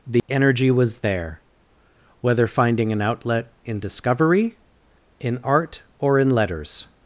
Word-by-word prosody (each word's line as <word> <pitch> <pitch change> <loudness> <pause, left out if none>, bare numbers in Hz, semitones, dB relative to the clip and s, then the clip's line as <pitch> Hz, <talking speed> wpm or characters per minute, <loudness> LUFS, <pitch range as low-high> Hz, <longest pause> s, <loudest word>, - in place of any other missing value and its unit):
The 120 +1 -1
energy 135 -1 +3
was 125 -2 +2
there, 85 -8 -4 0.8
whether 120 -1 +2
finding 115 -1 +1
an 105 - -2
outlet 115 +1 -2 0.2
in 110 -3 -6
discovery, 160 - +1 0.6
in 120 +1 -4
art 150 +6 0 0.2
or 140 -1 +3
in 135 0 +3
letters. 95 - -2
120 Hz, 130 wpm, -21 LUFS, 110-135 Hz, 0.8 s, energy